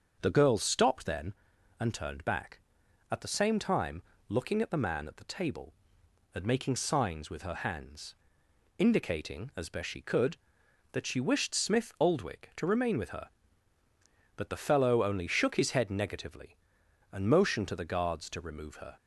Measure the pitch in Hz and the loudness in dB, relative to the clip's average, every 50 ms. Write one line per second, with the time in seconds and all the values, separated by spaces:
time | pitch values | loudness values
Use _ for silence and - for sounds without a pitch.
0 | _ _ _ _ - 95 87 147 143 139 117 95 - - - - 214 254 - - | _ _ _ _ 0 4 6 8 8 8 6 4 2 -2 2 4 4 4 4 0
1 | - - 80 71 76 95 - _ _ _ _ _ _ _ _ _ 117 117 - - | -4 -4 -4 -4 -4 -8 -10 _ _ _ _ _ _ _ _ _ -2 -2 -2 -2
2 | - 73 69 71 - 117 101 69 - - - - _ _ _ _ _ _ _ _ | -6 -6 -8 -4 -2 -2 -2 -2 -4 -10 -20 -20 _ _ _ _ _ _ _ _
3 | _ _ 110 - - - - - 208 220 220 208 - - 190 139 87 71 73 87 | _ _ -6 -6 -4 -6 -2 0 2 2 2 0 0 0 0 0 0 -2 -6 -10
4 | - _ _ _ _ _ 98 123 - - 202 214 226 - - 156 120 87 80 76 | -14 _ _ _ _ _ -2 -2 0 0 0 0 0 0 0 0 0 0 -2 -4
5 | 73 76 - - - - - - 190 151 98 - 67 - _ _ _ _ _ _ | -6 -8 -12 -16 -16 -14 -8 -4 -4 -4 -4 -6 -12 -14 _ _ _ _ _ _
6 | - _ _ _ _ _ _ 101 90 107 131 131 - - 127 - - - 160 143 | -20 _ _ _ _ _ _ -6 0 0 0 0 0 -2 -2 -2 0 0 2 2
7 | 120 95 80 78 76 - 92 78 - 92 85 - - 117 90 73 67 65 65 - | 2 0 -2 -6 -8 -10 -10 -8 -6 -8 -6 -4 -4 -4 -6 -6 -10 -14 -16 -16
8 | - - - _ _ _ _ _ _ _ _ _ _ _ _ - 175 233 220 165 | -16 -16 -18 _ _ _ _ _ _ _ _ _ _ _ _ 4 4 4 4 4
9 | - - 85 78 - - 71 76 110 139 _ 92 82 - - 87 82 - - - | 0 0 -4 -4 -4 -8 -10 -10 -10 -10 _ -8 -8 -6 -6 -8 -6 -6 -10 -10
10 | - - - 151 117 147 170 _ _ _ _ _ _ _ _ _ _ _ - 127 | -6 0 4 4 4 4 0 _ _ _ _ _ _ _ _ _ _ _ -6 -6
11 | - - - 131 127 185 277 285 - - - - - - 202 233 226 - - _ | -6 -2 -2 -2 2 2 2 0 0 -2 -2 -2 0 2 2 0 0 -2 0 _
12 | 156 175 175 143 90 73 - _ - - _ - - 170 208 240 254 240 175 123 | 2 2 2 0 -4 -8 -10 _ -18 -16 _ -4 0 0 2 2 2 0 0 0
13 | 87 - - - - - _ _ _ _ _ _ _ _ _ _ _ _ _ _ | -2 -4 -8 -12 -12 -14 _ _ _ _ _ _ _ _ _ _ _ _ _ _
14 | _ _ _ _ _ _ _ - 101 _ 87 - - - 151 143 131 123 120 117 | _ _ _ _ _ _ _ -10 -6 _ -6 -6 2 4 4 6 6 6 6 4
15 | 101 101 101 95 87 - - - - 269 - - 135 - - 135 117 98 98 101 | 4 4 2 0 -2 0 2 2 2 2 2 0 0 2 2 0 0 2 0 -2
16 | 104 92 87 - - 90 - - - - _ _ _ _ _ _ _ _ _ _ | -2 -2 -4 -10 -10 -12 -12 -14 -18 -18 _ _ _ _ _ _ _ _ _ _
17 | _ _ - 98 98 107 143 175 208 - - 117 98 - 98 87 87 82 95 90 | _ _ -6 -2 2 4 6 6 6 4 0 -2 -2 -4 -4 -6 -4 -2 -2 0
18 | 87 85 85 82 - - - 87 82 82 78 76 78 76 - - - 69 - _ | 0 0 -2 -4 -8 -10 -10 -10 -10 -10 -10 -10 -12 -12 -12 -14 -16 -16 -18 _
19 | _ | _